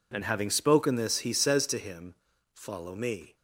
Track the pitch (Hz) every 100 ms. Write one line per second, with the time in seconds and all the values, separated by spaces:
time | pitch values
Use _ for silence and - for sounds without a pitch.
0 | _ 104 98 107 104 - 143 151 139 123
1 | 110 - 123 107 143 143 - 117 104 85
2 | 90 - _ _ _ - - 95 85 95
3 | 120 101 76 _